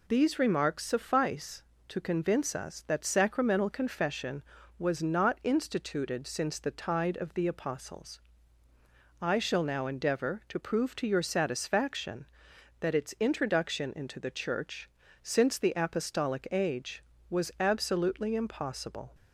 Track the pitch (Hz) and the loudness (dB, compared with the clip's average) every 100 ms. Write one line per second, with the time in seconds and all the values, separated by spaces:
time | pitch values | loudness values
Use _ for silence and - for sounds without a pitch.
0 | _ 233 311 - 254 156 147 - - 233 | _ 4 4 4 4 6 4 2 -2 -2
1 | - 262 233 147 - - _ _ - 185 | 2 2 4 -2 -10 -14 _ _ -8 -6
2 | - 165 165 233 294 - 95 - - 156 | 0 0 4 2 2 -6 -8 -12 -4 -2
3 | - 196 202 - 247 196 202 - 254 - | 2 2 2 2 2 2 0 -2 -6 -2
4 | 151 - 127 143 - - - - 175 160 | -4 -2 -8 -8 -12 -20 -20 -2 0 0
5 | 160 165 208 - - 302 - 170 - 151 | 0 4 2 2 0 0 0 -6 -4 -4
6 | 135 123 143 - 156 - 151 - - 170 | -2 -4 -6 -4 -2 -2 -6 -6 -2 0
7 | 175 175 170 - 175 170 139 127 - - | 0 -2 -4 -2 -2 -2 -8 -8 -12 -16
8 | - - _ - _ _ _ _ _ _ | -16 -20 _ -20 _ _ _ _ _ _
9 | _ _ 175 208 - 185 147 139 131 135 | _ _ 2 2 4 2 2 0 -2 2
10 | 147 135 127 202 _ 185 - 220 254 - | 2 2 -2 -4 _ -8 0 0 0 -2
11 | 226 190 165 180 151 127 - 196 277 - | 0 2 2 0 0 -2 0 0 0 -4
12 | - 113 147 - - - - _ 165 151 | -8 -10 -16 -20 -20 -20 -20 _ 2 2
13 | - - 226 302 233 165 165 - 139 - | 0 0 0 2 2 2 0 -4 -4 -6
14 | 135 - 131 - - 117 - - - _ | -8 -6 -8 -6 -4 -4 -4 -10 -16 _
15 | - - - - 254 - 196 175 165 170 | -20 -18 0 4 4 4 0 2 -2 -2
16 | - - 143 131 - 190 190 127 - - | -2 -2 0 -2 -2 -2 0 -2 -8 -16
17 | - - - 175 170 - 190 214 - 180 | -20 -20 -4 -2 -2 0 0 2 0 2
18 | 185 - 214 226 226 - 143 - 113 107 | 2 0 -2 -2 -4 -6 -8 -6 -10 -10
19 | 123 - _ | -14 -18 _